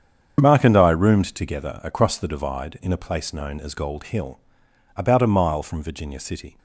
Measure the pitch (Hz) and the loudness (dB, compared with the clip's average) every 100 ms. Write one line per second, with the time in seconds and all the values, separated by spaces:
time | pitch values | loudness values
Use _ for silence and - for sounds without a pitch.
0 | _ _ _ - 139 139 123 101 87 80 | _ _ _ 2 4 6 6 6 6 6
1 | 101 104 90 - 71 71 71 - 80 - | 4 4 2 -4 -8 -6 -8 -10 -12 0
2 | 110 - 82 76 71 67 71 - 92 87 | 0 0 -8 -6 -6 -6 -10 -8 -4 -4
3 | - 85 - 78 71 76 73 - 73 73 | -4 -8 -6 -10 -8 -8 -10 -8 -8 -8
4 | - 110 67 64 _ _ _ _ _ - | -8 -8 -8 -14 _ _ _ _ _ -6
5 | 92 123 120 98 85 76 - 82 78 71 | 0 2 4 4 2 -2 -6 -10 -10 -10
6 | 76 67 - 85 - _ | -12 -12 -12 -12 -14 _